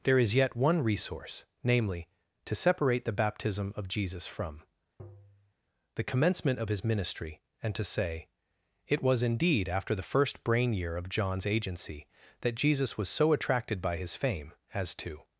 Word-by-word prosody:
There 130 -1 +5
is 115 -4 +4
yet 130 -1 +3
one 150 +7 +3
resource, 110 -6 -2 0.2
namely, 105 -9 +1 0.4
to 110 - -2
separate 140 - +3
the 115 - -1
baptism 105 -2 -1
of 105 -2 -6
Jesus 90 -2 -2
from: 80 -6 -7 1.3
the - - -2
commencement 145 -2 +2
of 115 -2 -4
his 105 -3 0
ministry, 90 -8 -2 0.2
and 110 -2 -2
to 110 - -2
say: 80 -3 0 0.6
It 145 - +1
was 130 -2 +3
indeed 120 - +2
after 95 +4 -1
the 95 -4 -8
first 135 -1 +2
brain 120 +1 +2
year 85 -4 -3
of 90 +1 -7
John's 95 -1 0
agency 95 -8 -2 0.4
that 120 -1 -1
Jesus 140 -4 +3
was 105 -4 -1
so 155 - +5
attracted 125 -8 0
by 85 0 -2
his 90 -1 -1
fame, 90 - -3 0.2
as - - +1
to. 80 -2 -7
110 Hz, 165 wpm, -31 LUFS, 95-125 Hz, 1.3 s, There